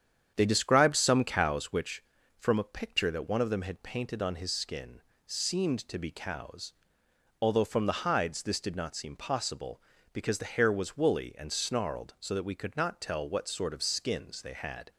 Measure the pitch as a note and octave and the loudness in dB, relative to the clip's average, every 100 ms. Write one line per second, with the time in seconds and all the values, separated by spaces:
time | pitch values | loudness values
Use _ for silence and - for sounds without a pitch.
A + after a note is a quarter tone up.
0 | _ _ _ - G#2 A2 - C3 D3+ D3 | _ _ _ 2 4 4 6 8 8 6
1 | - B2+ B2 - D#2 D2 - F2 - - | 4 4 4 2 2 0 -2 -4 -4 -12
2 | _ _ _ _ - G#2+ G2+ - A3+ - | _ _ _ _ 2 2 2 -8 -4 0
3 | F#2 D#2+ D#2 A2 A2+ G#2 F#2 F2 - A#2+ | 0 0 0 2 2 0 -2 -8 -6 -6
4 | B2 A2 F#2+ E2 F2+ - - D2 B1+ A#1+ | -4 -2 -2 -2 -4 -4 -4 -8 -8 -16
5 | _ _ - - - F3+ F3+ B2 - F#2+ | _ _ -10 -4 -2 0 0 0 -4 -6
6 | E2 - F#2+ D2+ - - - _ _ _ | -6 -6 -8 -6 -8 -12 -14 _ _ _
7 | _ _ _ _ A2 A2 G#2+ A#2 G#2 - | _ _ _ _ 4 4 4 2 2 0
8 | F3 D3 E2+ E2 G#2+ G2+ G#2 F2+ D#2+ - | 2 2 2 -2 -4 -4 -4 -4 -6 -6
9 | D2+ C#2+ - C3 - - C2 - _ _ | -10 -12 -4 -2 -2 -6 -10 -12 _ _
10 | _ - - G#2+ A2 - A#2 G2+ F#2 - | _ -6 -2 -2 -4 2 4 4 -4 2
11 | D#3 E2 B1 - D#2 - - B2 F#2 B1 | 2 2 -4 -10 -6 -4 -2 -2 -2 -4
12 | A#1+ _ - G2 F#2 F#2+ F2 - E3+ - | -10 _ -4 -4 -2 -6 -6 -2 -4 -4
13 | - D#2 D2 F#2+ - - F2 D2+ - - | -4 -4 -2 -4 -4 -4 -4 -2 -2 -2
14 | C3 F2+ - - - C2 D2+ B1+ - | -2 -4 -4 -12 -12 -8 -8 -10 -12